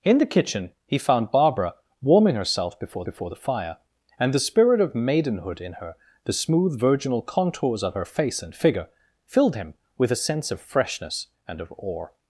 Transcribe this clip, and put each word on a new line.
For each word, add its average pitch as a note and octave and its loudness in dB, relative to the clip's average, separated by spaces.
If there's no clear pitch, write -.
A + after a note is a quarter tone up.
In A3 6
the D4 4
kitchen G2+ -2
he C#3+ -2
found A#2+ 2
Barbara C3 2
warming F3 6
herself F2+ -4
before F2+ -10
before F2+ -8
the - -16
fire, F#2 -6
and C3 0
the C#3+ 2
spirit A#3 4
of F3 0
maidenhood A#2 -2
in F2+ -10
her, E2+ -12
the - -2
smooth, D#3+ 0
virginal C3 0
contours C#3+ -2
of F#2 -4
her F2+ -6
face - -4
and E2 -16
figure, G#2 0
filled B3+ 2
him F2+ -10
with B2 2
a A#2+ 2
sense D#3 -4
of F#2 -6
freshness - -4
and E2+ -12
of E2 -12
awe. E2+ -8